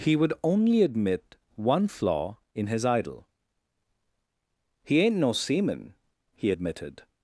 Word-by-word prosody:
He 155 Hz, 0 st, +3 dB
would 160 Hz, +1 st, +2 dB
only 215 Hz, +7 st, +4 dB
admit 110 Hz, -, 0 dB, 0.2 s
one 130 Hz, -, +2 dB
flaw 115 Hz, -, -3 dB, 0.2 s
in 105 Hz, -1 st, -4 dB
his 115 Hz, +2 st, -2 dB
idol. 120 Hz, -4 st, -2 dB, 1.6 s
"He 150 Hz, +3 st, +3 dB
ain't 225 Hz, +3 st, +4 dB
no 160 Hz, -, +2 dB
seaman," -, -, -2 dB, 0.4 s
he -, -, -1 dB
admitted. 85 Hz, -2 st, -5 dB
130 Hz, 125 wpm, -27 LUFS, 110-180 Hz, 1.6 s, only